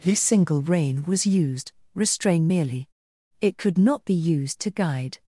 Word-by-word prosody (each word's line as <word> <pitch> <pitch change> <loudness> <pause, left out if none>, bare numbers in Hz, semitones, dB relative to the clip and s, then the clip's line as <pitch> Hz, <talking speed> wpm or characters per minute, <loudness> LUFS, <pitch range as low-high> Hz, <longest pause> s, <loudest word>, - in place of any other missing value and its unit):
This 195 +4 +2
single 175 -10 +3
rein 145 -4 -1
was 195 +2 +1
used 145 -9 -1 0.2
restrain 190 -5 +1
merely: 140 -8 -1 0.5
it 200 -2 0
could 200 -5 -2
not 245 +10 +3
be 195 - -1
used 160 -5 -1
to 210 - -3
guide. 150 - -4
175 Hz, 155 wpm, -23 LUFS, 145-195 Hz, 0.5 s, single